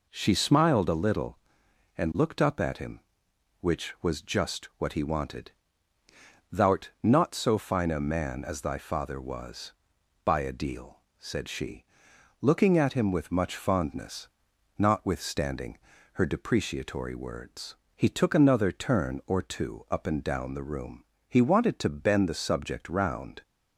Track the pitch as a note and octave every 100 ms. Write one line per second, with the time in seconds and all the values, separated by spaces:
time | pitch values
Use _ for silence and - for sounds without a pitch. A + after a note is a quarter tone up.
0 | _ - - G2 - D3 E3 B2 E2+ E2
1 | G#2 F#2+ A#1+ - _ _ _ _ _ -
2 | E2+ E2+ D#3+ - D3 - D#2 C2 C2 A1+
3 | _ _ _ _ _ _ F2+ D#2+ - -
4 | F2+ D#2 - G#2 E2 - - _ D2+ -
5 | C#2+ D#2 C#2 B1 - _ _ _ _ _
6 | _ - - _ _ F2 G2 F#2 - _
7 | G#2 C#3+ F#3+ - - G#2+ - F#2+ F2 D2+
8 | D2 E2 C#2+ B1+ - D2+ D#2 C#2+ - D#2
9 | C#2 C2+ C2 B1 A#1+ - - _ _ _
10 | _ _ - D#2 C2+ B1+ C#2+ B1 C2 -
11 | _ _ - D2+ B1 - C#2 - _ _
12 | _ _ _ _ A#2+ E3 G3+ E3+ C#3 C3
13 | G#2 F2 - F2 F2+ - - F#2+ D2+ -
14 | G#1+ - - _ _ _ _ - G#2 G#2+
15 | G2+ E2 - - C#2+ C2 A#1+ A1 _ -
16 | _ - E2 D#2+ - A#2 - C#2 - C#2+
17 | B1 B1 B1 A#1 A#1+ - - - _ _
18 | A#2 - F3+ E3+ C#3 B2 G2 - - A2+
19 | C2+ C2+ - F#2 - - C2+ A1 - E2+
20 | F#2 D2+ C#2 C2+ C2 C2+ C#2 C#2+ B1 B1
21 | _ _ _ B2 B2 G3+ A#3+ - F#2 D2
22 | G#2 G2+ F#2 D#2 - D#2 C#2 B1+ - F2
23 | F#2+ A#1 B1 - _ _ _